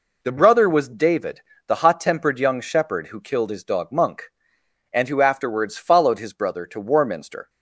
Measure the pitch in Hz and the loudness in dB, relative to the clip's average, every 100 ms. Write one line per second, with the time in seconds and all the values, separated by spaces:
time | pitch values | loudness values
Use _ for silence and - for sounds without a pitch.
0 | _ _ 127 131 196 233 208 151 127 110 | _ _ -8 4 6 6 4 2 -2 0
1 | 160 165 78 - _ _ - 110 160 170 | 2 2 -4 -12 _ _ -6 2 2 2
2 | - 165 156 127 135 127 - 160 156 90 | -2 -2 -2 0 -2 -2 -2 -2 -2 -6
3 | 80 107 - 127 107 101 - 95 85 151 | -8 -16 -6 -4 -4 -8 -4 -6 -4 -2
4 | 143 73 - _ _ _ _ _ _ 120 | -2 -2 -20 _ _ _ _ _ _ -4
5 | 127 139 135 135 127 107 107 - - 175 | -2 2 0 0 -6 -4 -6 -8 2 4
6 | 147 110 107 - 98 90 87 110 104 151 | 4 -2 -8 -6 -6 -6 -12 -12 0 0
7 | 131 82 - - - _ | 0 -6 -12 -18 -18 _